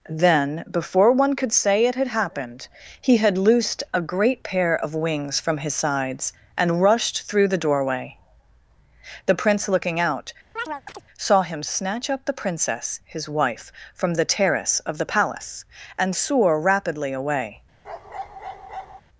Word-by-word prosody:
Then, 160 -2 +2
before 185 +6 +4
one 275 +2 +3
could 260 -4 -3
say 205 +3 +5
it 250 - +1
had 265 +1 -1
happened, 145 - -4 0.3
he 255 -3 +5
had 215 -4 +2
loosed 225 +4 +3
a 180 - +1
great 205 +10 0
pair 180 -4 0
of 155 - -5
wings 150 -3 -1
from 160 -2 -2
his 145 -1 -3
sides, 135 -4 -2 0.2
and 175 -1 +1
rushed 215 +4 +3
through 200 -1 +3
the 190 -3 -1
doorway. 135 -4 -1 1.1
The 190 - +5
Prince, 205 +3 +1
looking 180 -3 0
out, 170 0 -2 0.8
saw 195 -3 +4
him 160 -4 -8
snatch 205 - -3
up 270 -1 -4
the 280 - -2
Princess, 175 - -3
his 155 -1 -9
wife, 150 -7 -2 0.2
from 180 -3 -2
the 165 -1 +1
terrace 195 +2 +2
of - - -7
the - - -2
Palace, - - -2 0.3
and 185 0 0
soar 190 - +2
rapidly 170 -7 0
away. 130 -5 -4
180 Hz, 145 wpm, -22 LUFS, 150-210 Hz, 1.1 s, say